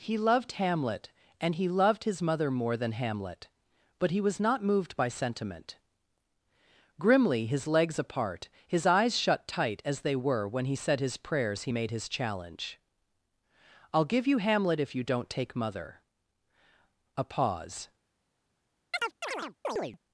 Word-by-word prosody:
He 220 +1 -2
loved 230 +3 +3
Hamlet, 165 - -1 0.3
and 165 +1 +1
he 185 +2 0
loved 195 +4 +4
his 200 -5 -2
mother 160 -2 +1
more 120 -3 0
than 120 -1 -2
Hamlet; 105 -7 -6 0.5
but 180 - +3
he 190 +4 +1
was 205 -1 +1
not 225 +3 +2
moved 200 -4 +1
by 125 -3 +1
sentiment. 110 -8 -6 1.2
Grimly, 215 - +6
his 140 +5 -2
legs 160 0 +3
apart, 150 - -4 0.2
his 175 +1 +1
eyes 205 +6 +6
shut - - +2
tight, 155 - -1
as 140 -1 -2
they 145 -3 0
were 125 -6 0
when 130 +5 -3
he 135 +1 -1
said 140 +2 0
his 130 -3 -2
prayers, 120 - -2
he - - 0
made 115 -2 -2
his 110 -2 -4
challenge. 95 - -5 1.1
"I'll 160 0 +5
give 250 - +1
you 280 -1 +5
Hamlet 200 -7 +3
if 140 -2 -2
you 125 - -1
don't 125 -1 -2
take 130 -2 -4
Mother" 110 -4 -6 1.2
A - - -1
pause. - - -3
145 Hz, 145 wpm, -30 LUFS, 120-190 Hz, 1.2 s, Grimly